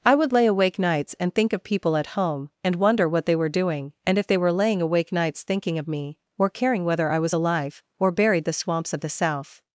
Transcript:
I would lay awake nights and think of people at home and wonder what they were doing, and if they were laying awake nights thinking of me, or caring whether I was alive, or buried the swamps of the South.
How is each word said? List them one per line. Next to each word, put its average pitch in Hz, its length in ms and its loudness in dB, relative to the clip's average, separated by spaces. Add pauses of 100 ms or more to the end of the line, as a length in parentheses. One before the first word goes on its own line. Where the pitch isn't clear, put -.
I 254 120 6
would 285 180 2
lay 240 140 4
awake 190 320 2
nights 170 400 0
and 180 140 -2
think 220 200 0
of 185 100 -4
people 175 320 0
at 151 120 0 (100)
home 147 320 -2 (140)
and 180 120 0
wonder 196 320 2
what 160 200 0
they 170 80 2
were 160 140 0
doing, 151 440 -2 (100)
and 190 140 0
if 202 80 -2
they 190 120 2
were 175 140 2
laying 196 300 0
awake 165 300 0
nights 165 320 -2
thinking 190 340 -4
of 151 100 -6
me, 147 300 -6 (220)
or 196 100 2
caring 240 360 -2
whether 165 260 0
I 160 80 2
was 165 160 0
alive, 165 500 -2 (160)
or 190 100 2
buried 185 360 2
the 165 80 -2
swamps 165 400 -4
of 147 80 -6
the 156 80 -6
South. 151 520 -4 (160)